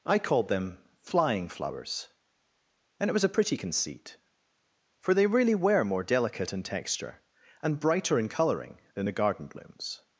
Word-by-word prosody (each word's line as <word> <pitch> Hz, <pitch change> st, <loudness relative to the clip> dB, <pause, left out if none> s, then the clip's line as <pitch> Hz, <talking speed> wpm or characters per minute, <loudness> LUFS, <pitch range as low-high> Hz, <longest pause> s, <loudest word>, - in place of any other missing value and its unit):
I 205 Hz, -, +4 dB
called 210 Hz, -, +1 dB
them 95 Hz, -1 st, -2 dB, 0.2 s
'flying 90 Hz, -2 st, +1 dB
flowers,' -, -, -6 dB, 0.9 s
and 205 Hz, -, +1 dB
it -, -, 0 dB
was 215 Hz, -2 st, +2 dB
a 195 Hz, +2 st, +2 dB
pretty 215 Hz, -1 st, +3 dB
conceit, -, -, -3 dB, 0.8 s
for 185 Hz, -, +3 dB
they 200 Hz, +1 st, +6 dB
really 230 Hz, +1 st, +4 dB
were 200 Hz, 0 st, +4 dB
more 95 Hz, -2 st, -1 dB
delicate 115 Hz, -6 st, 0 dB
in 95 Hz, -, -4 dB
texture -, -, -4 dB, 0.4 s
and 155 Hz, -2 st, 0 dB
brighter 160 Hz, +1 st, +2 dB
in 110 Hz, -1 st, -1 dB
colouring 160 Hz, +5 st, -1 dB
than 100 Hz, 0 st, -3 dB
the 100 Hz, -, -3 dB
garden 100 Hz, -8 st, 0 dB
blooms. -, -, -10 dB
150 Hz, 160 wpm, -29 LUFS, -, 0.9 s, they